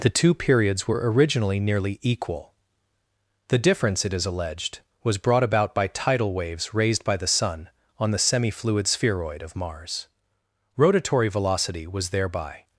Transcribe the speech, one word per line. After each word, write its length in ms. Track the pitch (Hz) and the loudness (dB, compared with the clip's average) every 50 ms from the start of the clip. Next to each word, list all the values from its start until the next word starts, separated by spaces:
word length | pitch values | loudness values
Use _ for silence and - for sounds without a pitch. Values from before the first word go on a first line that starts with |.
The 80 | - 120 | 2 2
two 240 | - - - 170 170 | 2 4 4 4 2
periods 540 | - - - 135 117 107 98 98 95 - | 2 2 2 4 4 4 2 0 -2 -2
were 240 | - 113 120 - 120 | -2 -2 0 0 2
originally 480 | 110 127 151 151 - 123 107 98 98 101 | 4 4 4 4 4 0 0 0 0 0
nearly 400 | 101 104 104 101 92 101 98 - | 0 0 0 0 0 -2 -6 -2
equal. 520 | - 120 120 - - - 85 71 - _ _ _ _ _ _ _ _ _ _ _ _ _ _ _ _ _ _ _ _ - | -2 -2 -2 -2 -4 -8 -8 -8 -10 _ _ _ _ _ _ _ _ _ _ _ _ _ _ _ _ _ _ _ _ 0
The 100 | 127 123 | 0 4
difference, 440 | 117 180 196 - - 110 95 - - | 4 4 4 4 2 0 0 0 -2
it 120 | 98 95 | -2 -2
is 100 | 90 87 | -2 -2
alleged, 540 | 98 90 90 85 80 76 78 - - - - _ _ _ _ _ | -2 -4 -4 -4 -6 -6 -8 -8 -10 -10 -10 _ _ _ _ _
was 160 | 117 104 95 | -2 -2 0
brought 240 | - 123 120 127 127 | 2 2 4 4 4
about 320 | 110 110 107 104 98 _ | 4 2 2 2 0 _
by 100 | 104 98 | -2 -2
tidal 480 | 95 _ - - 135 135 123 113 101 92 | -2 _ -2 0 0 2 2 0 -2 -2
waves 400 | 92 85 85 85 85 - - 107 | -4 -6 -6 -6 -8 -8 -4 0
raised 300 | 107 110 113 113 - - | 0 2 2 0 0 0
by 140 | - 101 | -2 -2
the 160 | 90 90 85 | -2 -2 -2
sun 360 | - - 120 98 82 80 82 - _ _ _ _ _ _ | 0 0 0 -2 -4 -8 -14 -18 _ _ _ _ _ _
on 120 | 113 110 | -2 0
the 80 | 104 98 | 0 0
semi 320 | - - - 123 120 110 | 0 0 0 0 0 -2
fluid 380 | - - - 113 107 104 98 - | -4 -2 -2 0 0 0 0 -2
spheroid 540 | - - - 117 101 90 82 78 76 76 | -2 0 0 0 0 0 -4 -6 -8 -10
of 140 | 80 82 - | -12 -10 -8
Mars. 520 | 95 90 85 78 78 80 - - - - _ _ _ _ _ _ _ _ _ _ _ _ _ _ - | -8 -8 -8 -8 -12 -12 -10 -10 -10 -12 _ _ _ _ _ _ _ _ _ _ _ _ _ _ 4
Rotatory 500 | 143 180 196 190 - - 147 127 113 107 | 4 4 4 2 0 0 0 2 2 2
velocity 580 | 95 104 98 95 95 90 - - 87 82 80 | 0 0 0 0 0 0 -2 -4 -6 -8 -10
was 240 | 85 95 98 92 87 | -6 -6 -6 -4 -2
thereby 540 | - 98 95 92 90 87 78 71 - - _ _ _ | -2 -2 -2 -2 -4 -6 -6 -8 -12 -16 _ _ _